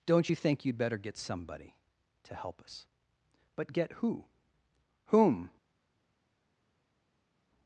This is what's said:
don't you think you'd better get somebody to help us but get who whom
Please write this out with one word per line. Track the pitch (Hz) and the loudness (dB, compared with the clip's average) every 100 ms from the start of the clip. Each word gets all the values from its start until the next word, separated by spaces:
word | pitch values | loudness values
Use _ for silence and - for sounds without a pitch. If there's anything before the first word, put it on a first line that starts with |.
don't | - 170 165 | 4 2 4
you | |
think | 165 160 147 | 0 0 0
you'd | 139 117 | -2 -2
better | 117 110 | -2 -2
get | 104 - | -8 -12
somebody | - 92 82 76 78 _ _ _ _ _ | -8 -8 -8 -14 -16 _ _ _ _ _
to | - | -18
help | 98 90 - | -12 -12 -14
us | - - - _ _ _ _ _ _ | -20 -20 -20 _ _ _ _ _ _
but | - 160 | -10 -4
get | 170 160 | -2 -2
who | - 233 - - _ _ _ _ _ _ _ | -2 -2 -2 -10 _ _ _ _ _ _ _
whom | - 214 208 95 90 _ _ _ _ _ _ _ _ _ _ _ _ _ _ _ _ _ _ _ _ _ | 4 6 6 4 -4 _ _ _ _ _ _ _ _ _ _ _ _ _ _ _ _ _ _ _ _ _